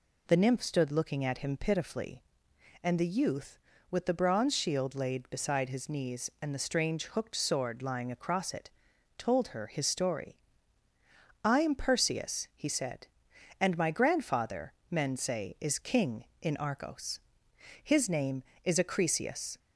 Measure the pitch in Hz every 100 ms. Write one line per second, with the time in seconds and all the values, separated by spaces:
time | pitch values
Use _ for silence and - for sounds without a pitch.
0 | _ _ - 170 214 247 - 180 151 151
1 | 160 143 131 127 139 139 - 190 - 127
2 | - - _ _ _ _ - - 175 175
3 | 175 208 277 139 - - _ _ _ 180
4 | 180 170 180 190 269 - - 139 131 135
5 | 131 131 - 127 - 139 131 131 - 147
6 | 127 123 - _ 147 139 - 165 160 160
7 | - 220 220 - - 151 123 117 131 127
8 | 123 123 - 180 - - - _ _ _
9 | _ - - 254 226 117 104 - 139 -
10 | 185 156 - - _ _ _ _ _ _
11 | _ - - _ 208 262 320 269 - 254
12 | - 117 - - - _ 147 - 127 -
13 | - _ _ - - - 190 170 160 160
14 | 262 339 - 123 113 90 78 _ _ 170
15 | 139 127 - 117 95 - 147 - - 254
16 | 160 113 - _ 165 147 147 139 - -
17 | - - _ _ _ _ - - - 294
18 | 233 160 135 131 - - - 175 180 -
19 | 170 - - - - - _